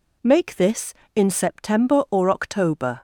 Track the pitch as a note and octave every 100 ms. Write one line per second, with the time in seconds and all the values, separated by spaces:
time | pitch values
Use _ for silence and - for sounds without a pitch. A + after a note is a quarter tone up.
0 | _ _ A#3 D#4 - - F#3 A3+ - -
1 | _ - G3 - F3+ - - G#3+ B3 C#4+
2 | - G3 F#3 - - G#3+ F3 D3+ B2+ B2